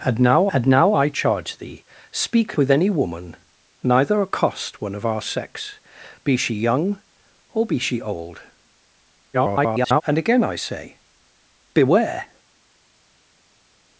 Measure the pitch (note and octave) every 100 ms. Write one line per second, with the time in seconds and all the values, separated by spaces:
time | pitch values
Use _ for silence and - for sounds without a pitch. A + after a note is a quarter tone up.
0 | C#3 A2+ B2 C#3+ G3 C#3+ A#2+ C3 F3+ F#3
1 | D3 C3 C3 G2 F2 - G2+ E2 _ -
2 | - - - A#3 A3 - C3+ C#3 G3 E3+
3 | F#2+ E2+ F2+ - _ _ _ _ C3 B2
4 | C#3 G#3+ F#3+ - C#3 - - - G2+ G2+
5 | A2+ A2 - - A2+ - - - _ -
6 | - - - B2+ - G#2+ A2+ B2+ F#3 G3+
7 | _ _ _ _ _ A3 G#3+ C#3+ - A#2
8 | A2 F2 E2+ E2+ - _ _ _ _ _
9 | _ _ _ C3 B2+ G2+ C#3+ A2 B2 C3+
10 | - D3+ D#3+ B3 C#3 E2+ - E2+ - _
11 | _ _ _ _ _ _ _ - C3 F#3+
12 | A3+ A#1+ - _ _ _ _ _ _ _
13 | _ _ _ _ _ _ _ _ _